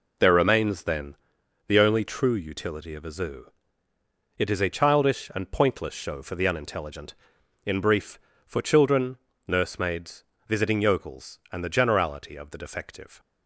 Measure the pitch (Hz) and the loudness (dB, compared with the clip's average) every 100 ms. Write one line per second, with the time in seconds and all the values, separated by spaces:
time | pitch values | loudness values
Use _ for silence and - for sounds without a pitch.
0 | _ _ 95 87 95 110 107 95 - 78 | _ _ 6 6 6 4 2 -4 -4 -4
1 | 71 71 _ _ _ _ - 104 107 110 | -6 -18 _ _ _ _ 2 4 6 2
2 | 104 - 127 113 78 78 90 78 78 76 | -2 -2 0 0 -6 -10 -8 -8 -10 -12
3 | 80 78 85 67 60 _ _ _ _ _ | -12 -6 -6 -8 -18 _ _ _ _ _
4 | _ _ _ - 104 95 95 - 147 147 | _ _ _ -6 -2 0 -2 2 4 4
5 | 139 131 - 98 95 - 139 - 78 - | 2 -2 -6 -10 -8 2 0 2 -8 -6
6 | - 71 69 87 92 82 73 87 76 76 | -8 -8 -10 -2 0 0 -6 -10 -10 -12
7 | 73 - _ _ _ _ - 98 104 104 | -16 -20 _ _ _ _ -4 0 2 0
8 | - - _ _ _ 120 - 156 139 139 | -2 -20 _ _ _ -6 4 4 6 2
9 | 127 127 _ _ - 90 90 - 90 85 | 0 -8 _ _ -2 0 0 -2 -4 -4
10 | 85 - _ _ - 107 104 107 104 92 | -10 -20 _ _ -4 0 2 2 2 2
11 | - 65 - - _ 90 87 127 120 104 | -2 -14 -18 -20 _ -8 -2 0 2 2
12 | 82 73 - 73 73 - - - - - | 2 -4 -14 -16 -14 -14 -10 -10 -12 -18
13 | 73 - _ _ | -20 -20 _ _